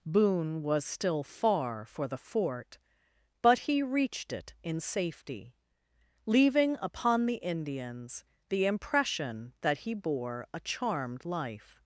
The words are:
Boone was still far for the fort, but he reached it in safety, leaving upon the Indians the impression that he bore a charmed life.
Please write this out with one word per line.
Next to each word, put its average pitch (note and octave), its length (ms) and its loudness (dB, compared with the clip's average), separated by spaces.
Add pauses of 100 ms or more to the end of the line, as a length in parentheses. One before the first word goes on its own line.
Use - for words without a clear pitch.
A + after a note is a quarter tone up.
Boone E3 580 2
was D3 200 2
still D#3+ 400 -2
far C3 640 0
for C#3 240 -6
the B2+ 100 -4
fort, C#3 600 -4 (640)
but A#3+ 180 8
he C#4+ 240 0
reached C4+ 480 -2
it - 220 -8 (100)
in E3 160 -2
safety, D3 760 -6 (680)
leaving C#4 560 6
upon A#3 440 2
the A#3+ 100 0
Indians C3+ 880 -6 (260)
the F#3+ 160 0
impression D3+ 960 -2
that D3 180 2
he A3+ 140 -6
bore B2 600 -4
a E3+ 60 -8
charmed C3+ 640 -4
life. C#3+ 500 -6 (100)